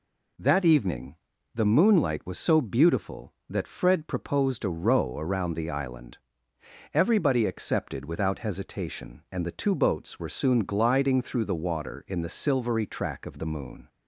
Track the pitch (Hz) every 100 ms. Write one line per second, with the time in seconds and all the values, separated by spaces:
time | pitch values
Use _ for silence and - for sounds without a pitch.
0 | _ _ _ - 98 175 175 151 98 64
1 | 64 - _ _ _ 113 104 120 208 196
2 | 87 78 - 87 - 160 113 113 165 127
3 | - 62 67 _ _ - - - 180 180
4 | - 131 - 143 135 127 101 82 98 127
5 | 67 65 80 95 87 82 80 73 65 60
6 | 60 - _ _ _ _ - - - 143
7 | 190 220 147 123 104 - - 107 - 69
8 | 69 85 98 95 110 92 95 - 85 -
9 | 57 78 _ 92 82 - 202 165 123 78
10 | - - 85 - 135 123 98 101 117 131
11 | 139 131 - 123 98 85 87 80 65 65
12 | - 87 82 - - 135 117 113 107 -
13 | 87 69 87 73 80 78 64 58 62 _